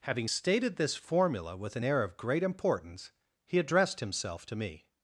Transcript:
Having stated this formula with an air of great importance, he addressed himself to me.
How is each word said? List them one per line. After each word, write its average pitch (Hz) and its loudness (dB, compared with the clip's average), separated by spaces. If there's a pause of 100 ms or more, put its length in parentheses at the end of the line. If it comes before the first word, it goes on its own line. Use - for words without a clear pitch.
Having 120 -2
stated 202 0
this 147 0
formula 117 0
with 101 -6
an 113 -2
air 131 4
of 92 -4
great 143 0
importance, 120 -2 (360)
he 175 0
addressed 175 2
himself 95 -6
to - -8
me. 98 -4 (180)